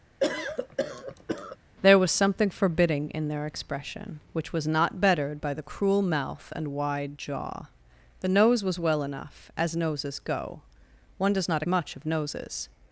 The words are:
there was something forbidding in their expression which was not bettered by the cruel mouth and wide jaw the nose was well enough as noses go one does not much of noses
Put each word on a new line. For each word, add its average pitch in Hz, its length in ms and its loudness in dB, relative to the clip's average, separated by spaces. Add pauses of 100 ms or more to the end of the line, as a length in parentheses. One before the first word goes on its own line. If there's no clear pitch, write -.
(1800)
there 196 180 10
was 185 120 4
something 202 400 2
forbidding 165 600 2
in 151 180 -2
their 147 180 -4
expression - 720 -8 (140)
which - 200 -4
was 147 140 0
not 160 340 2
bettered 151 400 2
by 143 140 -2
the 151 80 -8
cruel 196 400 2
mouth 143 540 -2
and 151 160 -4
wide 143 440 -2
jaw - 520 -6 (500)
the 185 100 -2
nose 208 360 4
was 175 160 -2
well 156 240 2
enough 143 520 -10
as 165 200 0
noses 151 420 -2
go 139 440 -4 (560)
one 196 140 2
does 190 140 0
not 160 200 0
much 175 300 0
of - 80 -16
noses - 640 -4 (220)